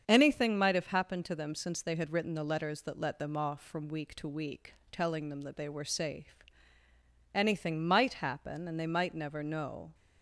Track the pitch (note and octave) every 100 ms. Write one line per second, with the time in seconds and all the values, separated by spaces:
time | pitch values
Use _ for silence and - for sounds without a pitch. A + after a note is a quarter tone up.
0 | - A#3 D4 - A#3 G3+ G3 F#3 - F#3+
1 | F#3 F3+ E3+ D#3+ D3+ D3+ F3 E3+ - E3
2 | D#3 E3 D#3+ D#3+ D3+ D#3 D#3 D3+ - C#3+
3 | D#3+ - D3 D3+ D3 D3 - D#3+ D3+ D#3
4 | D3 - D3+ D3 D3 - - - _ -
5 | E3+ D#3+ D3+ C#3+ C#3+ - D3 D3 D3 -
6 | D#3+ D3 D3 - - _ - _ _ _
7 | _ _ _ G3+ G#3 G3+ E3+ D#3+ E3 G3
8 | B3+ - C#3 C3 - D3 F3 D#3+ E3 E3+
9 | F3+ E3 D3 D3+ D3 D#3 C3+ - D#3+ -
10 | _ _